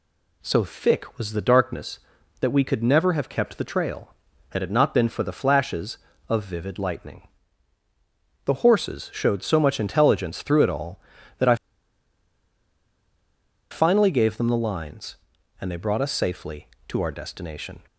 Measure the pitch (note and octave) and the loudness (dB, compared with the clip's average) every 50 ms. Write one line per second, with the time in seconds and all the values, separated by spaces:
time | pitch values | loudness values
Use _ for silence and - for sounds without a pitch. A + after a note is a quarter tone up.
0 | _ _ _ _ _ _ _ _ _ - - A#2+ G2+ - - - - A#3 E3 - | _ _ _ _ _ _ _ _ _ 0 0 0 0 0 -8 -2 2 2 2 2
1 | - - _ - A2+ G#2 A2 G#2+ F#2+ - B2 B2+ - - - D#2 D2+ - - - | -2 -16 _ -8 -8 -4 -4 -2 2 4 4 4 4 2 -8 -10 -10 -12 -16 -18
2 | _ _ _ _ _ _ _ _ - B2 C3+ C#3+ C3+ - C#3 A2 A2+ A#2+ C#3 D#3 | _ _ _ _ _ _ _ _ -2 0 2 0 2 2 0 0 2 4 4 4
3 | E3 F#3 E3+ D#3 C3+ - - - G#2 - - - B2 - - F#3 E3+ A#2+ D2 - | 4 2 0 0 -4 -4 -4 -4 -4 -4 -4 -8 -8 -4 -2 -2 -2 -2 -6 -8
4 | - - _ _ _ _ _ _ _ _ - F#2 F#2 F2 G2+ A#2 C#3 D3+ - C3 | -12 -18 _ _ _ _ _ _ _ _ -4 -4 -4 0 2 2 2 4 4 2
5 | A#2 A2+ - - G2+ F#2 F2+ - - C3 C#3+ C#3 B2+ - - E2 F2+ A2 - _ | 2 2 0 -4 -4 -4 -6 -2 0 2 2 2 2 0 -6 -6 -6 -8 -12 _
6 | _ _ _ _ _ _ A#2 A2 G2+ G2 F2+ F2 E2 F#2+ F#2 - G2 F#2 E2+ - | _ _ _ _ _ _ -2 -2 -2 -4 -8 -6 -6 -6 -6 -4 -4 -4 -4 -6
7 | - D2+ - - - _ _ _ _ _ _ _ _ _ _ _ _ _ _ _ | -10 -16 -16 -16 -20 _ _ _ _ _ _ _ _ _ _ _ _ _ _ _
8 | _ _ _ _ _ _ _ _ _ - C#3 - - A#3+ A3+ F#3 - - - C#2+ | _ _ _ _ _ _ _ _ _ -4 -2 4 6 6 6 6 0 -6 -8 -10
9 | - - - - - A#2+ G2+ F#2+ - - - D#3 D3+ C#3 - - G#2+ F#2+ - D3+ | -12 -12 -10 -2 0 0 0 0 -2 0 2 4 4 2 2 0 -4 0 2 4
10 | D3+ C#3 A2 F#2+ F#2 E2 D#2 - - - C#3+ D3+ C3 F#2 D#2 D2 D#2 E2+ F#2+ _ | 6 6 4 2 0 -8 -8 -10 -2 0 2 4 4 2 0 -4 -6 -10 -10 _
11 | _ _ - - - - - _ B2 B2 A#2+ - _ _ _ _ _ _ _ _ | _ _ -20 -20 -20 -20 -4 _ 4 4 4 2 _ _ _ _ _ _ _ _
12 | _ _ _ _ _ _ _ _ _ _ _ _ _ _ _ _ _ _ _ _ | _ _ _ _ _ _ _ _ _ _ _ _ _ _ _ _ _ _ _ _
13 | _ _ _ _ _ _ _ _ _ _ _ _ _ _ - - D#3 E3 F#3+ G#3 | _ _ _ _ _ _ _ _ _ _ _ _ _ _ -2 0 2 2 4 4
14 | G#3 G3 D3 C3 A2 A2 G2+ - A#2 A#2 A#2+ A#2 A2+ A2 G2 E2+ D#2+ D2+ - G#2+ | 2 2 4 2 2 2 2 0 0 0 0 0 0 -2 -2 -4 -6 -8 -10 -14
15 | - - - _ _ _ _ _ _ _ _ - G2 F#2 F2 E2+ G2 G#2+ G#2 A#2 | -16 -16 -16 _ _ _ _ _ _ _ _ -8 -6 -6 -6 -4 -2 -2 0 0
16 | C3+ C#3+ - - - F#2 F2 - - D#2 D#2 D2 - _ - _ _ - - A2 | -2 -4 -2 -2 -2 -2 -2 -4 -10 -12 -12 -12 -14 _ -20 _ _ -6 -4 -2
17 | F2+ D#2+ D2 D2+ D2 - - - F2+ D#2+ D2+ D2 - - F2 E2+ - _ _ | -2 -2 -4 -8 -12 -12 -12 -10 -10 -10 -10 -10 -12 -14 -14 -18 -20 _ _